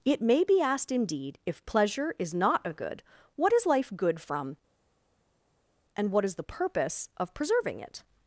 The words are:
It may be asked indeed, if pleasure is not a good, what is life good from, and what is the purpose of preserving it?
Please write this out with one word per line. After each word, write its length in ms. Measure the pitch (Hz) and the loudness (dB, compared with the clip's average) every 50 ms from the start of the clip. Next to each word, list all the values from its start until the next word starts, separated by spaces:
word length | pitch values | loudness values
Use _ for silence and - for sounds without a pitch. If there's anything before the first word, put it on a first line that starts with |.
| _ | _
It 180 | 262 285 - | 2 0 2
may 220 | 220 226 240 302 370 | 4 4 4 4 6
be 160 | - 381 381 | 4 4 4
asked 300 | 311 262 269 277 - - | 4 2 0 -2 -2 -2
indeed, 460 | 262 247 233 165 156 139 135 139 139 _ _ | 0 0 0 -2 -4 -6 -6 -8 -12 _ _
if 200 | - 165 - _ | -8 -8 -8 _
pleasure 500 | - - 214 208 208 208 269 285 320 - | -2 2 2 2 2 2 -4 -4 -4 -4
is 160 | - 180 160 170 | -4 -6 -4 0
not 280 | 175 180 233 320 - - | 2 2 2 2 0 -2
a 80 | 170 165 | -6 -8
good, 300 | - - 78 - - _ _ - - _ _ _ | -6 -8 -8 -8 -10 _ _ -20 -20 _ _ _
what 180 | - 320 392 466 | 0 2 4 4
is 140 | 480 - | 4 4
life 240 | 370 285 262 262 - 202 | 4 2 2 0 -4 -4
good 240 | 170 190 170 165 165 | 0 0 0 0 -2
from, 380 | - - 147 147 135 135 147 _ _ _ _ _ _ _ _ _ _ _ _ _ _ _ _ _ _ _ _ _ _ _ _ _ _ _ _ | -6 -6 -6 -6 -6 -8 -10 _ _ _ _ _ _ _ _ _ _ _ _ _ _ _ _ _ _ _ _ _ _ _ _ _ _ _ _
and 160 | - 208 208 | -2 -2 2
what 140 | 190 208 196 | 2 2 0
is 100 | 196 175 | 0 -4
the 80 | - 156 | -6 -10
purpose 680 | - - - 349 370 _ 175 135 - - - - - _ | -12 -4 -4 -4 -2 _ -2 -2 -2 -4 -8 -12 -14 _
of 160 | - 180 175 _ | -8 -8 -6 _
preserving 460 | - 294 156 220 247 - 165 92 104 | -6 -2 0 0 0 0 -2 -8 -8
it? 240 | 104 - - - _ _ _ _ _ | -12 -14 -16 -20 _ _ _ _ _